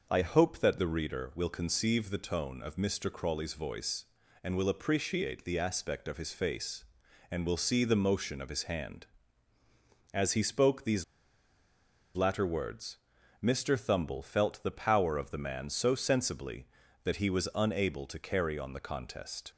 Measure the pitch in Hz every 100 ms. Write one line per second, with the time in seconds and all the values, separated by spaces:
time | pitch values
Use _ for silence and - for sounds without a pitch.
0 | _ 92 87 151 165 - 110 - 90 80
1 | 76 65 65 82 87 - 87 - 113 117
2 | 104 98 - 87 69 64 57 - 98 -
3 | 95 - 87 78 78 - 76 55 - -
4 | - _ _ - 92 92 98 - - 156
5 | - 175 67 64 - 85 90 - - 71
6 | 80 73 80 - 90 62 - - - _
7 | _ - - 90 85 87 - 123 117 107
8 | 98 98 - 69 67 73 - 82 57 50
9 | - - _ _ _ _ _ _ _ _
10 | _ 98 98 113 101 - 135 135 - 104
11 | 85 _ _ _ _ _ _ _ _ _
12 | _ 92 92 98 92 80 60 55 - -
13 | _ _ _ _ 104 131 - 135 - 95
14 | 76 67 - 104 104 - 98 - - 107
15 | 87 73 69 76 71 65 71 - 120 131
16 | - 131 - 64 67 57 - _ _ _
17 | - 85 101 92 - - 107 90 98 71
18 | 71 76 - 95 80 76 67 67 - 71
19 | 60 - 50 - -